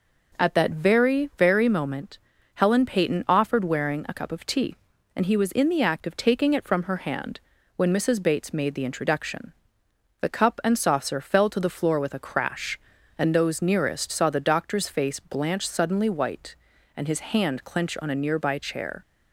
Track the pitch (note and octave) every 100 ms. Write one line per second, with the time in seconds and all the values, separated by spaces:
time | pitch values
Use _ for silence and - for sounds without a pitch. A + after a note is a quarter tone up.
0 | _ _ _ - F3 E3+ D#3+ D#3+ F3+ A#3
1 | B3 C#4 C#4+ - F3+ G3+ A#3+ F#3+ C#3 C#3
2 | F#3 - _ _ _ - G3+ A#3+ B3+ G3
3 | F3 F3 - F#3 G#3+ A#3 F3+ D#3 D3 D3
4 | - - - E3 - C4+ A#3 - _ _
5 | _ - F3+ G#3+ F#3+ A#3+ D4 F4 G3 D#3+
6 | E3+ - - B3 C#4+ C#4+ - F3+ F3 F#3
7 | D#3+ C3 - - _ _ _ - F3+ F#3+
8 | - A3+ F3 D3+ - D#3 C#3+ C#3+ B2+ -
9 | - D3+ - - - _ _ _ _ _
10 | _ _ - - A3+ - A3+ A#3 F3 C#3+
11 | - C#3 - G3 G#3 G#3 F3+ - E3 D#3
12 | C#3 C3+ - C#3 B2 - - - _ _
13 | _ - D#3+ E3 E3 D#3 F3 G3 C3+ E2
14 | - - D#3+ C#3+ C#3+ D#3 - G#3 - -
15 | C#3 - _ C3+ D3+ F#3+ - - E3+ F#3+
16 | A3 D#3 B2 E2+ - - _ _ _ -
17 | D3 D#3 - A3 F3 C3 - F3 E3+ -
18 | D3+ C#3 D3 D#3 D3+ C#3+ - B2 F2+ -
19 | _ _ _